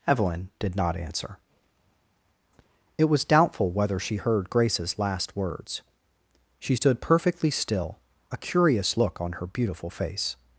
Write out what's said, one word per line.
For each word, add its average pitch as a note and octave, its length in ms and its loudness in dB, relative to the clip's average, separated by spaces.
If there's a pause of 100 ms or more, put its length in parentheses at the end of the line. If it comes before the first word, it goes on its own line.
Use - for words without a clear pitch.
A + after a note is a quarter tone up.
Evelyn F#2 420 0 (100)
did F#2 160 -2
not F2 220 0
answer. D#2+ 400 -8 (1600)
It D#3 80 6
was D3+ 200 2
doubtful C3+ 460 4
whether G2 280 0
she G#2 180 -4
heard G#2 320 -2
Grace's A2+ 500 0
last G2 360 -4
words. - 460 -6 (800)
She - 160 -2
stood B2 260 2
perfectly E3 500 2
still, F#2 480 -4 (340)
a B2 60 -8
curious D3+ 600 2
look F#2 220 0
on F2 140 -4
her - 120 -6
beautiful F#2 440 -4
face. - 460 -6 (220)